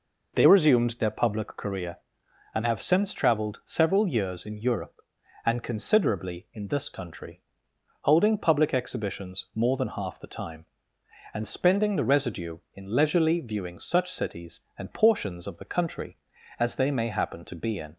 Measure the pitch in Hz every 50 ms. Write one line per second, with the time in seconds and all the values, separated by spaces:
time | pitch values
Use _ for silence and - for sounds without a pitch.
0 | _ _ _ _ _ _ _ 123 123 156 196 190 151 156 127 120 120 120 - _
1 | 117 107 - - 120 110 101 110 104 - - - - 104 98 95 90 87 85 -
2 | _ _ _ _ _ _ _ _ _ _ _ 110 107 120 113 104 - - 180 190
3 | 208 - - - - 127 113 107 107 107 104 - _ - - - 160 165 185 202
4 | 220 180 139 113 98 92 92 90 - 107 107 104 107 123 117 90 82 - _ _
5 | _ _ _ _ _ _ _ - _ 120 117 120 - - 113 107 - - - 214
6 | 185 131 104 82 87 90 87 87 - _ _ 107 104 101 143 143 - - - -
7 | 90 85 82 - - 85 82 _ _ _ _ _ _ _ _ _ _ _ _ _
8 | - 147 151 165 185 220 220 - - - 151 143 156 143 - 127 - - - 110
9 | 104 98 - - 98 90 92 - - _ _ 113 113 123 131 127 131 117 - 104
10 | 98 92 - - - - - - 101 85 80 80 82 _ _ _ _ _ _ _
11 | _ _ - - - - - 110 110 - - - - 175 190 202 214 208 202 170
12 | 120 110 139 143 - 127 - - 85 85 82 82 _ _ _ 98 95 98 107 131
13 | 156 151 - 175 160 160 170 175 139 107 107 104 92 87 87 - - - - -
14 | - - - - 104 90 - 87 87 82 - - _ _ _ - 98 92 _ -
15 | - 226 220 - - 98 87 87 85 101 87 - 95 _ - - 175 160 - -
16 | 80 82 - _ _ _ _ _ - - - - 120 117 - - 131 143 143 127
17 | 113 113 98 101 87 - - 85 85 - 87 80 - 113 107 90 78 78 -